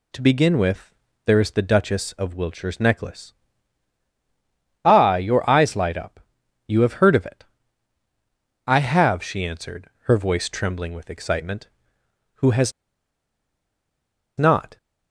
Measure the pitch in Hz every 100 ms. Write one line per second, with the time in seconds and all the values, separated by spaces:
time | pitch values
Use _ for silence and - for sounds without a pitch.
0 | _ - 131 131 160 160 92 95 - _
1 | _ _ - 107 104 - 95 104 - 98
2 | - - 95 90 85 - 92 - 113 113
3 | - - - _ _ _ _ _ _ _
4 | _ _ _ _ _ _ _ _ 165 208
5 | 117 92 95 120 - 143 151 101 87 85
6 | - _ _ _ _ _ - 110 120 -
7 | 196 127 - _ _ _ _ _ _ _
8 | _ _ _ _ _ _ - 135 131 165
9 | 151 90 - 98 87 82 - 87 - _
10 | - 113 95 87 - - 98 90 85 87
11 | - 87 - 85 85 104 - _ _ _
12 | _ _ _ _ 131 117 123 - _ _
13 | _ _ _ _ _ _ _ _ _ _
14 | _ _ _ - 151 143 - - _ _
15 | _